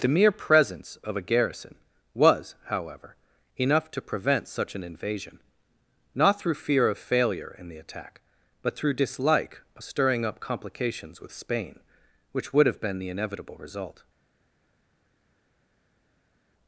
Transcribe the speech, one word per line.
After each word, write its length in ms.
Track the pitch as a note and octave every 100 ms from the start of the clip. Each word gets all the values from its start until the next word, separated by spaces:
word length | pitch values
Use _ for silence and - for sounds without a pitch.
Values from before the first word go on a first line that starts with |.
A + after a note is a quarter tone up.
The 160 | B2+ D#3+
mere 140 | G#3
presence 640 | G3+ - D#3 B2 E2 - -
of 120 | G#2+
a 60 | G2
garrison 540 | F#2 A#2 G#2 - - - _ _ _
was, 400 | A2+ D#3 F#2+ - - -
however, 480 | G2 E2 D2 - - _ _ _ -
enough 340 | B2+ D3+ -
to 100 | -
prevent 460 | - G#2 G#2+ C3 -
such 260 | - G#2
an 100 | G2+
invasion, 540 | F2 E2 G#2 G#2+ - - _ _ _ _ _ _ _
not 260 | B2 E3+ G3+
through 140 | F3
fear 340 | D3+ - C#3 A#2
of 80 | G2+
failure 580 | - B2 A#2+ F2+ D#2 -
in 100 | F2
the 80 | D#2+
attack, 440 | D#2 - D2 - _ _ _ _
but 120 | B2
through 200 | - D3+
dislike 680 | B2+ C3+ - C#3 C#3+ C#2 - _
of 100 | -
stirring 460 | - - C3+ A#2+ A2+
up 120 | -
complications 840 | - A#2 G2 - G2 - D#2+ E2+
with 100 | -
Spain, 480 | - - A#2 E2 - _ _ _ _ _
which 200 | C3+ -
would 140 | C#3+ C#3+
have 120 | G2+
been 200 | G#2 F#2+
the 100 | F#2
inevitable 480 | F#2 G#2 G2 - D2+
result. 480 | D#2+ G2+ F#2 - _ _ _ _ _ _ _ _ _ _ _ _ _ _ _ _ _ _ _ _ _ _ _ _ _ _